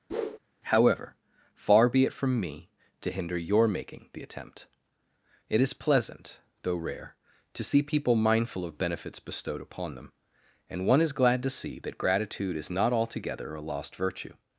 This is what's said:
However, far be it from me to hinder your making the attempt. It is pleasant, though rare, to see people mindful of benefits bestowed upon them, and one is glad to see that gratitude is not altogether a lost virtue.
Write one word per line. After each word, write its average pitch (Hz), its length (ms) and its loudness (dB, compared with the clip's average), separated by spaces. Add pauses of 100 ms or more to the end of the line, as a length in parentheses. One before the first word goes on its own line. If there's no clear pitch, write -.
(640)
However, 113 520 2 (400)
far 113 340 6
be 131 160 4
it 123 100 0
from 131 260 0
me 82 300 -6 (320)
to 87 100 -2
hinder 87 280 -4
your 101 300 4
making - 440 -6
the 76 100 -12
attempt. - 440 -12 (800)
It 110 120 2
is 135 140 2
pleasant, - 640 0 (220)
though 90 140 0
rare, 73 400 -6 (380)
to - 100 -4
see 143 180 4
people 143 340 0
mindful 110 480 2
of 85 140 -8
benefits 85 420 -4
bestowed 76 420 -6
upon 82 340 -8
them, 65 160 -14 (560)
and 92 180 -4
one 135 160 6
is 151 100 0
glad 123 300 2
to 131 80 -2
see - 300 -6
that 73 180 -8
gratitude 95 580 -2
is 78 140 -4
not 101 220 0
altogether 78 640 -4
a 76 80 -8
lost 73 340 -6
virtue. - 380 -4 (240)